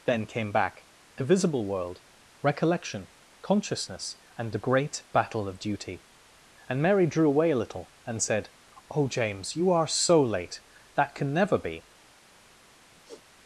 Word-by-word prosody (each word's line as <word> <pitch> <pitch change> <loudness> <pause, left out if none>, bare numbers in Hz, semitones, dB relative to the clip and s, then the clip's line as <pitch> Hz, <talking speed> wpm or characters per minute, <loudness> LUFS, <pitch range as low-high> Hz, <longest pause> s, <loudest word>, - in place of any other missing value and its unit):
Then 115 -4 +1
came 110 -1 -5
back - - 0 0.3
the 135 - -3
visible 170 - +3
world, 90 -2 -5 0.4
recollection, 145 - 0 0.4
consciousness, 200 +2 -2 0.2
and 115 -2 -6
the 110 - -3
great 130 +6 0
battle 110 -2 +1
of 95 -1 -10
duty; 95 -3 -7 0.6
and 130 +2 -2
Mary 185 +2 +5
drew 160 0 +3
away 155 +3 +4
a 150 - +2
little 110 - -6
and - - -7
said, - - 0 0.4
'Oh, 145 -2 +1
James! 100 -4 -3
you 175 +4 +2
are 165 -3 +4
so 165 +3 +6
late! 105 - -1 0.3
that - - +2
can 140 - -3
never 195 +6 +3
be! 80 0 -9
130 Hz, 145 wpm, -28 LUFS, 105-165 Hz, 0.6 s, so